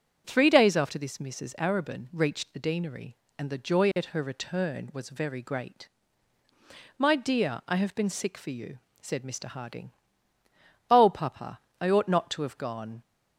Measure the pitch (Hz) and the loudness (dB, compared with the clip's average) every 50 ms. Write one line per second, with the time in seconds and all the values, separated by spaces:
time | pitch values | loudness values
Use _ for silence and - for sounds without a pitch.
0 | _ _ _ _ _ - - 254 269 311 311 277 226 208 170 170 143 - - 151 | _ _ _ _ _ 0 2 4 6 8 8 8 8 8 4 2 0 0 -4 -8
1 | 143 131 - - 139 135 127 - 123 - - - 160 180 202 196 156 - 113 120 | -8 -8 -8 -10 -10 -10 -8 -10 -10 -12 -6 -4 -2 -2 -2 -2 -4 -6 -10 -10
2 | 120 127 - 160 165 147 - - - _ _ 143 143 160 160 175 175 156 123 117 | -12 -12 -2 0 0 0 0 -4 -10 _ _ -6 -4 -2 -2 -2 -4 -6 -8 -12
3 | 113 123 - _ _ _ _ - 143 139 139 131 - - 175 180 196 202 185 180 | -14 -14 -16 _ _ _ _ -10 -8 -6 -6 -8 -2 2 4 4 4 4 2 0
4 | 170 - - 160 139 135 127 - - - - 185 185 165 131 120 117 120 - 135 | -4 -2 -4 -4 -4 -4 -8 -10 -8 -6 -4 -2 -2 -2 -4 -6 -10 -8 -10 -12
5 | 123 - 139 - 156 151 131 127 120 - 139 127 123 127 _ _ - _ _ _ | -12 -10 -6 -6 -4 -4 -4 -8 -6 -4 -6 -4 -6 -8 _ _ -20 _ _ _
6 | _ _ _ _ _ _ _ _ _ _ _ _ _ _ - - - - _ _ | _ _ _ _ _ _ _ _ _ _ _ _ _ _ -20 -20 -20 -20 _ _
7 | 269 294 311 269 226 262 262 240 202 143 117 - _ - 180 180 202 190 - - | 2 2 2 2 0 0 2 2 2 0 -2 -6 _ -2 0 0 0 0 -2 -2
8 | 208 202 - - - 196 - - - 147 131 117 113 - 139 127 _ _ _ _ | -2 -2 -2 -4 -6 -6 -8 -8 -10 -10 -8 -8 -10 -12 -12 -16 _ _ _ _
9 | - - 156 131 127 131 123 - 139 - - 135 120 117 - - - 127 _ _ | -8 -6 -6 -6 -6 -8 -10 -10 -10 -12 -12 -12 -12 -12 -12 -14 -14 -16 _ _
10 | _ _ _ _ _ _ _ _ _ _ _ _ _ _ _ _ _ _ 240 247 | _ _ _ _ _ _ _ _ _ _ _ _ _ _ _ _ _ _ 8 10
11 | 226 196 - - 160 131 - - - 120 120 - _ _ _ _ 175 185 196 208 | 10 8 6 2 -6 -6 -6 -8 -12 -12 -14 -16 _ _ _ _ 0 2 2 2
12 | 208 - 180 170 - - - - 147 131 - - 143 120 113 113 110 110 113 117 | 4 4 2 0 0 -2 -6 -6 -6 -6 -6 -8 -10 -8 -8 -10 -10 -12 -12 -14
13 | _ _ _ _ _ _ _ | _ _ _ _ _ _ _